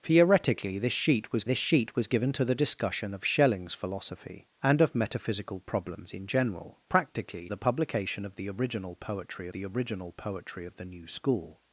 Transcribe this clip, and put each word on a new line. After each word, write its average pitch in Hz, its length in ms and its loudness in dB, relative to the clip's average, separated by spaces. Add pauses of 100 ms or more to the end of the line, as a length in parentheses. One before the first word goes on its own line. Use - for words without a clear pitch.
Theoretically 165 760 4
this 120 140 0
sheet - 380 2
was 113 140 0
this 123 140 2
sheet - 360 2
was 117 120 0
given 123 260 2
to 135 140 0
the 123 100 2
discussion 107 600 0
of 95 100 -10
Schelling's 101 480 2
philosophy, - 720 -8 (140)
and 143 180 4
of 156 140 4
metaphysical 104 680 -2
problems 87 540 -6
in 95 140 -10
general; 120 600 -2
practically, 104 640 -2
the 98 80 -4
publication 123 680 -2
of 95 120 -10
the 98 120 -6
original 101 460 -4
poetry 92 580 -6
the 98 120 -6
original 95 460 -4
poetry 90 540 -8
of 87 100 -12
the 92 100 -10
new 87 220 -12
school. 90 540 -2 (100)